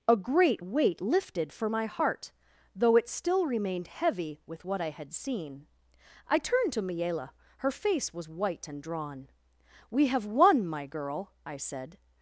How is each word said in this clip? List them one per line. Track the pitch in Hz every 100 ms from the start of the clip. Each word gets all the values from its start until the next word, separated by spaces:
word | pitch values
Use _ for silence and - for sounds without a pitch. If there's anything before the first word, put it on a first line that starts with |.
| -
A |
great | 226 185 302 349 -
weight | 180 254 254 -
lifted | 190 359 - - 151
for | - 220
my | 220
heart, | 220 - 214 - - _ _ _ _
though | 190 233
it | 226 226
still | - 339 381
remained | 320 233 202 180 175
heavy | - 330 180 156 147 -
with | 165
what | 180 196
I | 165
had | 147 147
seen. | 160 269 240 151 139 151 _ _ _ - - -
I | 311
turned | - 508 440
to | 233
Miela; | 185 170 170 165 131 _ _ _
her | 269
face | - 415 339 -
was | 165 156
white | 160 202 170 -
and | 143
drawn. | 151 165 147 135 135 _ _ _ _ - -
"We | 254 277
have | 254 208
won, | 226 370 285 175
my | 156 139
girl," | 156 139 151 196 _
I | - 143
said. | - 139 135 180 _ _